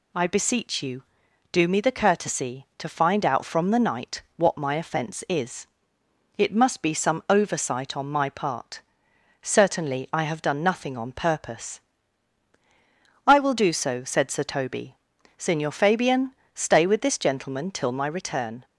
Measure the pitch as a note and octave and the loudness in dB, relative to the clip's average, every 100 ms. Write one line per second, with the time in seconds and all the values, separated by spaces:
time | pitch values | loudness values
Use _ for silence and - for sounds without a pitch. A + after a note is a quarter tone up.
0 | _ F3+ F3 G3+ - A#3+ - - C3+ B2+ | _ -2 2 2 0 -2 -4 -8 -6 -10
1 | _ _ _ _ _ F3 E3+ G3 C4 B3+ | _ _ _ _ _ 2 4 4 0 4
2 | G#3 F3 A#3+ - C3 C3 - - D#3+ - | 2 2 -2 -6 -6 -8 -16 -14 -12 0
3 | E3 G#3 F3 C3 - E3 F3+ A#3 G#3+ A#2+ | 2 4 2 2 0 0 2 2 2 -2
4 | B2+ - _ - E3 - C#3+ D3 D#3+ C#3+ | -8 -14 _ 0 0 0 -4 -4 -2 -4
5 | B2 - - F3 A#2 - - _ _ _ | -4 -10 -4 -4 -4 -10 -18 _ _ _
6 | _ _ _ - G#3 G#3 B3+ - D#3+ D#3 | _ _ _ -2 0 4 2 2 -4 0
7 | E3 D#3+ - G3+ G#3 E3 - B2 C3+ C#3+ | 0 0 2 2 2 -2 -4 -4 -4 -8
8 | C#3 D3 C#3 - D3 A#2+ - - _ _ | -4 -2 -4 -4 -6 -6 -12 -18 _ _
9 | _ _ _ _ - - F#3+ - D#3 C3 | _ _ _ _ 0 4 4 2 -4 -4
10 | C3 D#3+ D3+ D#3+ D#3+ C#3+ F3+ F3+ D3 B2+ | -4 -4 -2 -2 -2 0 0 -2 -8 -8
11 | A#2 - F3 D#3 - A2+ - - _ _ | -10 -2 -2 -2 -6 -12 -14 -16 _ _
12 | _ _ _ _ _ _ _ _ _ _ | _ _ _ _ _ _ _ _ _ _
13 | _ _ - C#4+ C#4 B3 G3 D#3 C#3+ B2 | _ _ 6 6 6 2 2 2 -2 -4
14 | B2+ D#3+ C3+ - C#3 C#3 B2+ A#2+ B2 _ | -2 0 0 -2 -2 -4 -4 -6 -10 _
15 | _ _ _ _ - D#3+ D3 - G3+ A3+ | _ _ _ _ -2 0 -2 2 2 4
16 | B3 B3+ C4 _ _ - - E3 F3 A3 | 2 2 0 _ _ -10 4 4 6 2
17 | C#4 - D#3 C3+ - C3+ F3+ - B2+ B2+ | 0 0 0 -2 -6 -8 -8 -4 -4 -2
18 | C#3+ E3+ - D3 A2+ A#2 _ | -4 -6 -6 -6 -6 -10 _